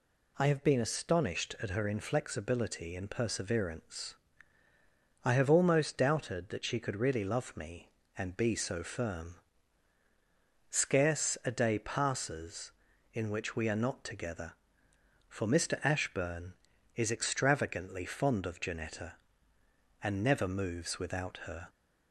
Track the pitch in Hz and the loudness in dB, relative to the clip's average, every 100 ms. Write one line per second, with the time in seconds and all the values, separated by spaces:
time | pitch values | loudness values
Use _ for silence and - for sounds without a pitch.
0 | _ _ _ - 139 139 151 131 110 - | _ _ _ 2 4 6 4 4 2 -2
1 | - 170 117 80 - - 98 95 104 104 | 4 4 4 0 -6 -6 -2 0 0 -2
2 | - 151 - 131 101 123 107 - 85 90 | 2 0 0 -6 0 0 0 -4 -8 -6
3 | 101 - 113 - 95 117 90 80 - - | -6 -2 -2 -2 0 0 0 -4 -12 -12
4 | - - _ _ - _ _ _ _ _ | -12 -14 _ _ -20 _ _ _ _ _
5 | _ _ 127 127 135 165 180 160 147 - | _ _ 2 4 6 6 8 4 2 2
6 | 131 156 - 92 92 113 - 117 - 101 | 4 4 -2 -8 -6 -6 -4 -4 -4 0
7 | 131 123 98 120 - - 80 85 - _ | 0 0 0 -2 -2 -12 -12 -14 -18 _
8 | _ - 95 90 117 101 - 87 85 - | _ -6 -6 0 2 2 -2 -4 -6 -4
9 | 117 87 85 90 _ _ _ _ _ _ | -2 -4 -10 -16 _ _ _ _ _ _
10 | _ _ _ _ _ _ _ - - 139 | _ _ _ _ _ _ _ -4 2 4
11 | 147 147 - - - 113 117 107 - - | 4 2 -2 -4 -6 0 2 2 -2 -2
12 | 143 127 - 80 82 - - _ _ _ | 0 -2 -6 -8 -10 -12 -14 _ _ _
13 | _ 120 110 104 - - 110 107 120 - | _ -4 -2 -2 -2 -2 0 2 0 -2
14 | - 110 85 85 82 - _ _ _ _ | -10 -8 -8 -6 -10 -12 _ _ _ _
15 | _ _ _ - 107 156 - - 139 151 | _ _ _ -4 2 2 2 0 2 2
16 | - - 87 85 90 - _ _ _ - | 0 -2 -4 -6 -10 -14 _ _ _ -2
17 | 107 117 - - 135 143 107 92 92 95 | -2 0 -2 2 4 4 2 -4 -6 -8
18 | 90 - 143 110 87 85 - 85 78 - | -8 0 2 2 -2 -6 -6 -6 -6 -8
19 | 82 - _ _ _ _ _ _ _ _ | -12 -14 _ _ _ _ _ _ _ _
20 | 107 98 117 147 92 95 95 85 85 - | -2 2 2 2 2 0 -2 -4 -6 -6
21 | 90 92 92 - - 82 85 _ _ _ | -4 -2 -4 -8 -10 -12 -14 _ _ _
22 | _ | _